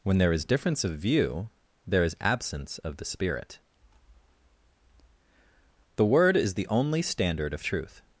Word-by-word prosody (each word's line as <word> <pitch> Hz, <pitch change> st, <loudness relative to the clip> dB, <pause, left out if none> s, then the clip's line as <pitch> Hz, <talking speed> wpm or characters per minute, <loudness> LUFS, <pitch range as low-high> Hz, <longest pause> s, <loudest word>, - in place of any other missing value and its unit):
When 95 Hz, -2 st, +2 dB
there 90 Hz, -3 st, +4 dB
is 80 Hz, -1 st, -2 dB
difference 140 Hz, -, +1 dB
of 95 Hz, -, -2 dB
view 80 Hz, +6 st, 0 dB, 0.4 s
there 95 Hz, -1 st, +3 dB
is 85 Hz, 0 st, -1 dB
absence 70 Hz, -2 st, -2 dB
of -, -, -9 dB
the -, -, -11 dB
Spirit. -, -, -5 dB, 2.4 s
The 105 Hz, -, +4 dB
Word 180 Hz, -, +6 dB
is 100 Hz, -, +1 dB
the -, -, -4 dB
only 145 Hz, +9 st, +1 dB
Standard 80 Hz, -, -1 dB
of 75 Hz, -, -7 dB
Truth. -, -, -5 dB
95 Hz, 145 wpm, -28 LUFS, 80-130 Hz, 2.4 s, Word